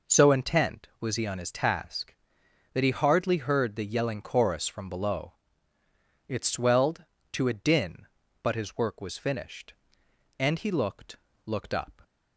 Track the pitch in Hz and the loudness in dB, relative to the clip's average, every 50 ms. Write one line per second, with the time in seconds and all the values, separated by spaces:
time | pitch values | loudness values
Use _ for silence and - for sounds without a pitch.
0 | _ _ - - 147 143 135 131 131 - - - 127 90 - - - _ _ _ | _ _ 6 6 8 8 6 4 0 0 0 0 0 0 -4 -10 -20 _ _ _
1 | 113 113 107 117 110 104 95 92 87 - - - - 117 98 85 - - - - | -6 -4 -4 -4 -4 -4 -6 -8 -10 -10 -6 0 0 0 0 0 -6 -10 -12 -12
2 | - - _ _ _ _ _ _ _ _ _ _ _ _ _ 135 131 131 123 - | -12 -12 _ _ _ _ _ _ _ _ _ _ _ _ _ 0 0 0 0 2
3 | 151 143 156 180 180 185 180 160 120 131 143 139 131 113 104 113 107 101 107 117 | 2 4 4 4 4 2 -2 0 0 0 0 0 0 -2 -4 -6 -6 -4 -2 -2
4 | 117 117 107 104 - - - 123 117 98 85 76 - - - - 98 92 87 90 | -2 -2 -4 -6 -10 0 2 2 2 2 0 -2 -6 -8 -6 -8 -10 -8 -6 -4
5 | 101 104 98 80 78 85 _ _ _ _ _ _ _ _ _ _ _ _ _ _ | -2 -2 -2 -2 -6 -12 _ _ _ _ _ _ _ _ _ _ _ _ _ _
6 | _ _ _ _ _ - 131 117 - - - - 120 123 120 127 131 151 170 - | _ _ _ _ _ -8 -8 -4 -4 -6 -4 0 2 4 4 6 4 2 0 -6
7 | - _ _ _ _ _ - - 131 123 113 101 _ 147 165 151 101 85 - - | -16 _ _ _ _ _ -4 -2 0 0 -2 0 _ 2 2 2 0 -2 -8 -16
8 | - _ _ _ _ _ _ _ - 120 107 113 107 - - - 120 107 - - | -20 _ _ _ _ _ _ _ -4 -2 -2 -2 -6 -8 -4 -2 -2 -2 -2 -8
9 | 101 90 - - - 135 139 104 - - - - - - _ _ _ _ _ _ | -10 -10 -10 -6 -6 -4 -4 -4 -8 -12 -16 -18 -18 -20 _ _ _ _ _ _
10 | _ _ _ _ _ _ _ - 131 143 165 - - 214 185 151 110 98 - - | _ _ _ _ _ _ _ -2 -2 -2 -2 -2 -2 -2 0 0 0 -2 -4 -10
11 | - - - _ _ _ _ _ _ 110 107 101 - - - 87 - - - _ | -20 -20 -20 _ _ _ _ _ _ -6 -6 -6 -4 -4 -4 -4 -4 -8 -18 _
12 | _ _ _ _ _ _ _ | _ _ _ _ _ _ _